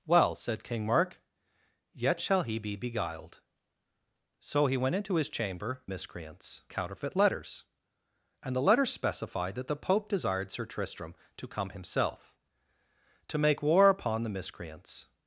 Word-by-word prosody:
Well, 170 +1 +6
said 115 -2 -3
King 115 -3 -4
Mark, 170 - +2 0.7
yet - - +1
shall 190 -2 +3
he 110 -1 -3
be 105 -1 -5
beguiled. 100 -8 -5 1.0
So 145 0 +2
he 135 -1 +2
went 130 +6 +1
into 195 -1 -1
his 155 -3 +1
chamber, 115 +1 -4
miscreants 85 -4 -8
counterfeit - - -5
letters; - - +2 0.8
and 130 -1 -4
the 130 - +1
letters 230 - +6
specified 90 +3 -2
that 130 +1 -6
the 150 - 0
Pope 205 +7 +1
desired 95 - -1
Sir - - -4
Tristram - - -7 0.2
to - - -9
come 100 -1 -4
himself, 95 -2 -2 0.9
to 150 - -2
make 150 -1 +3
war 180 +7 +8
upon 115 -12 0
the 115 - -3
miscreants. 85 -4 -8
125 Hz, 145 wpm, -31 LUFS, 100-165 Hz, 1.0 s, war